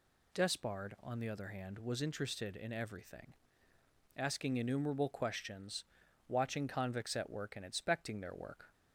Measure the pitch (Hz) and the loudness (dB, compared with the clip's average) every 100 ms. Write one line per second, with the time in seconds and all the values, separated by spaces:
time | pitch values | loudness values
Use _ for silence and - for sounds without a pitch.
0 | _ _ _ - 180 - 117 95 101 113 | _ _ _ 4 4 4 0 -2 -4 -6
1 | - 117 113 104 95 98 95 101 113 123 | -4 -2 -2 -2 -4 -6 -6 -4 -2 0
2 | 151 147 139 - 107 90 113 113 113 104 | 0 0 -2 0 -4 -4 -4 -2 -2 -4
3 | - - - - _ _ - - _ _ | -10 -14 -14 -20 _ _ -20 -20 _ _
4 | _ - 135 - 139 127 120 135 147 139 | _ -2 0 2 2 4 4 4 2 4
5 | 143 - 117 - - 98 98 - - - | 2 4 0 0 -6 -8 -6 -8 -8 -20
6 | - _ - 120 135 147 135 - 127 120 | -20 _ 2 4 4 2 2 2 2 2
7 | - 117 - 110 104 107 95 - - 170 | 0 0 0 -4 -4 -6 -4 -2 2 2
8 | - 107 92 - - - - _ _ | 2 -4 -4 -6 -8 -10 -18 _ _